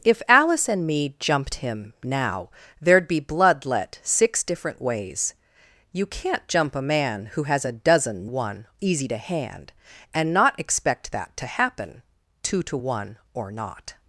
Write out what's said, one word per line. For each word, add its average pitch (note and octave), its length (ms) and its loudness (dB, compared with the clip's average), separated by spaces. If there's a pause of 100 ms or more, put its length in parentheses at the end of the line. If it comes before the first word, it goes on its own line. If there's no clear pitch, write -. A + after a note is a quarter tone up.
If A3+ 240 4
Alice D4+ 400 6
and F#3 200 0
me D3 320 -2
jumped C#3 360 0
him G#2+ 380 -8 (100)
now A#2+ 460 -2 (320)
there'd F3 260 6
be D#3+ 120 0
blood D3+ 480 2
let A#2 340 -2
six - 420 2
different - 380 -6
ways. G2+ 540 -4 (560)
You F#3+ 160 -2
can't - 400 -4
jump D#3 280 0
a C#3 60 -2
man C3 520 -2
who D#3 100 -4
has C#3+ 220 0
a B2+ 60 -2
dozen A2+ 600 2
one A2 420 -6 (120)
easy D#3+ 300 -2
to A2+ 80 -4
hand A2+ 560 -8 (400)
and D#3+ 200 0
not A3 240 4
expect - 540 -4
that G2+ 240 -8
to - 100 -10
happen, A#2 580 -6 (380)
two F#3 220 -2
to - 140 -6
one A2+ 420 -6 (160)
or G#2 160 -6
not. G#2+ 460 -12 (120)